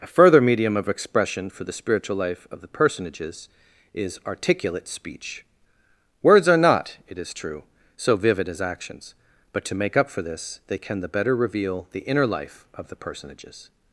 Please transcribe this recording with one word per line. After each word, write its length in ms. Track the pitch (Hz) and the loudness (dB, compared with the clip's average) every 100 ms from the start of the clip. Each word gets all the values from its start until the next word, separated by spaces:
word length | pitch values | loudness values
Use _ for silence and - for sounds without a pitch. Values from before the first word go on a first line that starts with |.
A 40 | - | -2
further 340 | - 180 156 | 6 8 8
medium 340 | 123 113 110 | 6 2 0
of 140 | 104 95 | 0 -2
expression 600 | - - 113 95 - 95 | -6 -2 0 0 -4 -10
for 120 | - | -10
the 80 | 90 | -10
spiritual 440 | - - 104 - | -8 -2 -2 -2
life 320 | 98 90 90 - | -4 -4 -6 -12
of 100 | 87 | -18
the 60 | 90 | -16
personages 840 | - 151 - 87 - 80 - - _ _ _ _ | 0 0 0 -12 -8 -10 -10 -20 _ _ _ _
is 260 | - 95 - | -8 -8 -8
articulate 640 | - 92 - 175 92 87 - | -12 -6 -2 0 -2 -6 -10
speech. 580 | - 82 - - - _ _ _ _ _ _ _ _ | -14 -14 -14 -14 -16 _ _ _ _ _ _ _ _
Words 240 | - 208 170 | 8 8 8
are 100 | 165 | 6
not, 400 | 170 120 - - _ | 6 4 0 -18 _
it 120 | 90 | -14
is 160 | 85 | -12
true, 280 | - 80 76 _ _ _ | -10 -10 -12 _ _ _
so 200 | _ - | _ 0
vivid 340 | 104 110 98 90 | 2 2 0 -4
as 120 | 82 | -6
actions, 520 | 92 85 - - - _ _ _ _ | -6 -8 -14 -18 -20 _ _ _ _
but 140 | 101 | -8
to 100 | - | -6
make 220 | 98 101 143 | -4 0 0
up 120 | 139 | 0
for 120 | - | -4
this 400 | 82 80 - - _ | -8 -10 -12 -16 _
they 100 | 98 | -8
can 240 | - 101 | -6 -6
the 80 | 87 | -4
better 260 | 101 107 | -2 0
reveal 540 | 123 120 104 98 92 90 | 0 -2 -2 -4 -6 -8
the 100 | 95 | -12
inner 240 | - 143 | -4 0
life 400 | 127 85 73 - _ | 0 -2 -8 -16 _
of 140 | - 87 | -18 -16
the 80 | |
personages. 760 | - 85 73 71 71 - - - _ _ | -12 -12 -12 -16 -18 -20 -20 -20 _ _